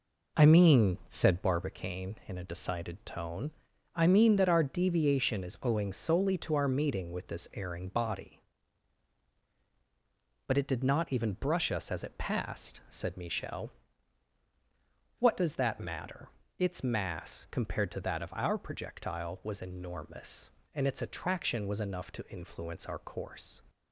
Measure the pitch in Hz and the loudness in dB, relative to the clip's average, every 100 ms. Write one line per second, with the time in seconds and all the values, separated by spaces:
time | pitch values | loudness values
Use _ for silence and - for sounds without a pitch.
0 | _ _ _ - 151 165 175 135 101 87 | _ _ _ 8 10 10 10 8 6 2
1 | - - 117 87 98 87 - - 92 90 | 0 4 6 4 0 0 -2 -6 -8 -6
2 | 92 107 - 90 87 90 - 87 87 85 | -8 -10 -8 -8 -2 0 0 -2 -6 -10
3 | - - 85 87 143 - _ _ _ - | -10 -8 -6 -4 -6 -10 _ _ _ 0
4 | 165 190 226 202 185 170 139 - 185 170 | 4 6 6 4 4 4 2 0 0 2
5 | 151 139 - 104 90 - 127 110 101 95 | 2 2 0 -2 -4 -4 0 0 0 0
6 | - 170 196 185 - 147 139 131 151 101 | 2 2 2 -2 0 0 2 2 0 -2
7 | 85 87 - 104 - - 92 85 92 117 | -4 -8 -6 -2 -2 -2 -6 -6 -2 -2
8 | 117 98 - - _ _ _ _ _ _ | -2 -4 -8 -20 _ _ _ _ _ _
9 | _ _ _ _ _ _ _ _ _ _ | _ _ _ _ _ _ _ _ _ _
10 | _ _ _ _ - 135 135 123 127 147 | _ _ _ _ 0 0 2 0 2 2
11 | 165 123 110 101 135 170 - 87 - 92 | 2 0 0 0 -2 0 0 0 0 0
12 | - - - 202 - 110 - - - - | -4 -6 -2 -2 -4 -2 -4 -4 -4 -2
13 | 92 92 87 - - 87 113 - _ _ | -2 -4 -6 -6 -4 -8 -8 -12 _ _
14 | _ _ _ _ _ _ _ _ _ _ | _ _ _ _ _ _ _ _ _ _
15 | _ _ 240 - 170 - 120 - 90 80 | _ _ 2 4 0 2 -2 -2 -8 -8
16 | 87 - - - _ _ 185 - 127 113 | -10 -14 -18 -20 _ _ 0 0 0 -2
17 | 95 80 - - - - 113 - 101 98 | -2 -6 -8 -12 -6 -6 -2 -2 -2 -2
18 | 92 82 82 - 131 208 - - 92 - | -4 -4 -6 -6 -4 -4 -6 -10 -10 -8
19 | - 85 85 92 107 101 92 92 90 87 | -8 -6 -6 -8 -4 -4 -4 -8 -8 -8
20 | 78 - - - - _ _ - 135 - | -10 -8 -6 -6 -8 _ _ -4 -2 -2
21 | 110 - 180 185 - 117 101 104 101 92 | -6 -4 -4 -2 -4 -4 -2 -2 -2 -4
22 | - - - 95 82 - 85 85 - 85 | -8 -12 -10 -12 -10 -8 -8 -4 -4 -6
23 | - - 90 - - - - _ _ | -8 -10 -10 -6 -6 -6 -12 _ _